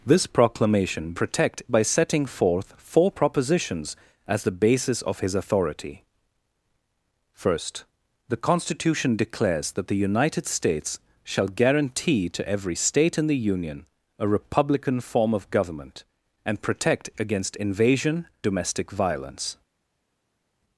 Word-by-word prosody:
This 165 Hz, +6 st, +5 dB
proclamation 105 Hz, -8 st, +2 dB
protect -, -, 0 dB
by 110 Hz, -1 st, +4 dB
setting 155 Hz, +3 st, +2 dB
forth 90 Hz, -5 st, 0 dB
four 170 Hz, +4 st, +3 dB
propositions 145 Hz, -, 0 dB, 0.3 s
as -, -, -1 dB
the 90 Hz, -, -2 dB
basis 125 Hz, +3 st, +3 dB
of -, -, -4 dB
his 100 Hz, -2 st, -1 dB
authority: 95 Hz, -4 st, -2 dB, 1.3 s
First, -, -, -3 dB, 0.4 s
the -, -, -1 dB
Constitution 160 Hz, -5 st, +1 dB
declares -, -, -1 dB
that -, -, -6 dB
the 100 Hz, -1 st, 0 dB
United 150 Hz, -, +1 dB
States 75 Hz, -, -1 dB, 0.2 s
shall 95 Hz, -, -1 dB
guarantee 120 Hz, -3 st, +2 dB
to -, -, -6 dB
every 95 Hz, -4 st, -3 dB
State 160 Hz, -, +3 dB
in 155 Hz, -1 st, +1 dB
the 145 Hz, -, +2 dB
Union 90 Hz, -, -3 dB, 0.3 s
a 105 Hz, -, -1 dB
republican 140 Hz, +5 st, +1 dB
form 115 Hz, -2 st, +1 dB
of 105 Hz, -3 st, -3 dB
government, 80 Hz, -9 st, -3 dB, 0.4 s
and -, -, -3 dB
protect -, -, 0 dB
against 105 Hz, -3 st, -3 dB
invasion 125 Hz, -, +1 dB, 0.2 s
domestic 95 Hz, -5 st, -2 dB
violence. 70 Hz, 0 st, -3 dB
110 Hz, 120 wpm, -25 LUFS, 95-145 Hz, 1.3 s, This